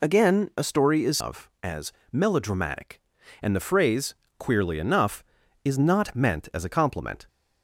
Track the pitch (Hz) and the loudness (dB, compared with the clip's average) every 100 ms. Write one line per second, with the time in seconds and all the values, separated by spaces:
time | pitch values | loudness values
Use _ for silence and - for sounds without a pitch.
0 | 151 196 208 196 208 - 147 151 139 156 | 2 4 4 4 0 -4 -2 2 4 4
1 | 120 143 113 - - _ 92 78 76 _ | 0 -2 -6 -12 -20 _ -8 -8 -10 _
2 | _ 127 208 170 104 92 80 - - - | _ 0 2 0 -2 -2 -2 -6 -14 -20
3 | _ _ - - 107 98 - 196 147 117 | _ _ -20 -8 -2 -2 0 2 2 0
4 | - - _ _ - 107 90 78 92 190 | -4 -12 _ _ 0 0 0 -2 0 0
5 | 107 - _ _ _ _ 139 135 151 196 | 0 -4 _ _ _ _ -4 2 2 2
6 | 208 120 127 76 - 85 87 - 147 87 | 0 0 0 -2 -6 -8 -4 0 0 -2
7 | 58 50 - _ _ _ | -10 -12 -16 _ _ _